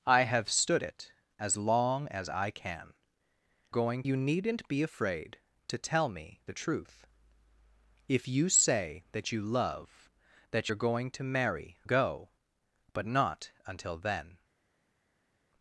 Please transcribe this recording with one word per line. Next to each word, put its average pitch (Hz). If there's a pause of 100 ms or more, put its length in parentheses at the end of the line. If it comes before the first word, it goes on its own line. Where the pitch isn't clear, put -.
I 127
have 120
stood -
it - (280)
as 104
long 123
as 95
I 98
can, 82 (760)
going 120
you 135
needn't 185
be 143
afraid 92 (280)
to 120
tell 156
me 87
the -
truth. - (1000)
If 127
you 139
say 92
that 110
you 110
love 101 (400)
that 113
you're 107
going 120
to -
marry 123
Go 110 (600)
but 101
not 117 (160)
until 90
then." 87 (1200)